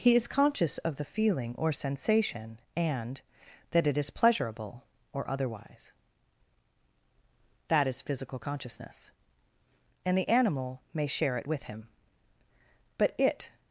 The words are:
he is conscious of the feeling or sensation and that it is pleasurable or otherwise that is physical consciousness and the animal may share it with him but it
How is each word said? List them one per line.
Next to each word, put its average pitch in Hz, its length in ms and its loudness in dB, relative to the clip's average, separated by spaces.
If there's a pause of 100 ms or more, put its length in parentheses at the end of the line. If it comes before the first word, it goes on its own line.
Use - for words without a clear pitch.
he 240 140 6
is 233 120 6
conscious 277 520 2
of 147 160 -2
the 147 100 -4
feeling 147 540 0
or 160 120 2
sensation 139 840 0 (180)
and 135 460 -2 (480)
that 165 160 2
it 143 140 2
is 143 100 -2
pleasurable 117 760 0 (280)
or 135 160 -4
otherwise 123 640 -6 (1700)
that 151 180 4
is 131 160 -2
physical 131 380 -4
consciousness - 720 -8 (960)
and 185 100 2
the 190 120 0
animal 143 540 0 (120)
may 151 140 -2
share 139 280 -2
it 123 120 -6
with 147 160 -4
him 110 220 -10 (1120)
but - 180 2
it - 320 0 (220)